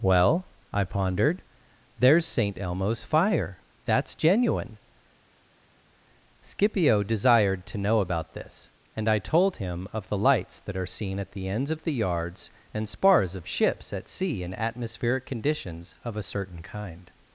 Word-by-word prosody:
Well," 95 - +4 0.3
I 100 - +2
pondered," 100 - 0 0.6
there's 150 +7 +6
Saint 100 - 0
Elmo's 95 +4 -2
fire. 155 - +1 0.2
That's - - +1
genuine." 165 - +2 1.6
Scipio 180 - +3
desired 105 -3 +3
to 105 - -6
know 105 +3 +2
about 85 -4 -2
this, - - -9 0.3
and 110 0 -1
I 110 - +4
told 175 - +2
him 90 -2 -5
of 110 -4 -6
the 105 - -1
lights 105 - +2
that 100 -2 -7
are 95 - -2
seen 95 +1 -3
at 100 - -6
the 95 -1 -6
ends 130 +10 -1
of 160 0 -4
the 160 -4 0
yards 90 -6 -2 0.2
and 110 0 -2
spars 110 - +4
of 90 - -10
ships - - 0
at - - -6
sea 165 - +1
in 90 +1 -6
atmospheric 120 +4 -2
conditions 110 - -3
of 115 -3 -6
a 105 - -3
certain 95 -3 -4
kind. 90 -2 -10
105 Hz, 150 wpm, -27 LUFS, 95-130 Hz, 1.6 s, there's